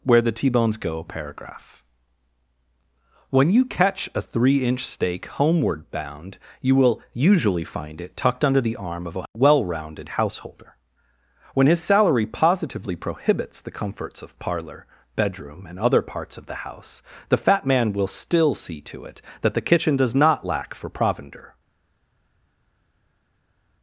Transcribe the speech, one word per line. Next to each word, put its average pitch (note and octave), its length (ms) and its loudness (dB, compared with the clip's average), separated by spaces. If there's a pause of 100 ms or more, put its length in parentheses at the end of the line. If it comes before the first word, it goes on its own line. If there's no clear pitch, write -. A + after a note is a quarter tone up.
Where A#2+ 200 6
the A#2 80 2
T C3+ 180 -2
Bones A#2 280 2
Go D#2+ 260 -4
paragraph - 800 -12 (1500)
When C3+ 220 4
you B3 140 4
catch - 500 0
a - 60 0
three B2+ 440 2
inch B2 180 -2
steak - 440 -4
homeward C3+ 640 0
bound D2+ 480 -10 (200)
you C3 160 2
will B2+ 280 4 (100)
usually A#2 500 2
find D#2 380 -10
it - 160 -12
tucked - 260 0
under C3+ 180 2
the A#2 140 -4
arm F2 300 -6
of F2 100 -10
a F#2 100 -6 (120)
well C#3 260 4
rounded D#2 460 -8
householder. - 680 -6 (760)
When C3+ 140 4
his E3+ 160 4
salary F#3 420 4
positively A#2 680 0
prohibits - 680 -4
the - 80 -12
comforts - 540 -8
of - 160 -20
parlor, E2 480 -6 (280)
bedroom F#2 520 -4
and F2+ 120 -12
other B2 220 4
parts - 340 -10
of - 120 -18
the - 140 -10
house - 420 -14 (260)
the C3 80 2
fat G3 300 2
man B2 260 2
will G2 140 0
still D#3+ 480 0
see D2+ 260 -8
to - 240 -14
it - 160 -16 (200)
that G#2+ 120 0
the - 140 -2
kitchen D#3+ 300 2
does B2 180 0
not C#3+ 320 4
lack D#2 300 -4
for - 140 -12
provender. - 680 -4 (2250)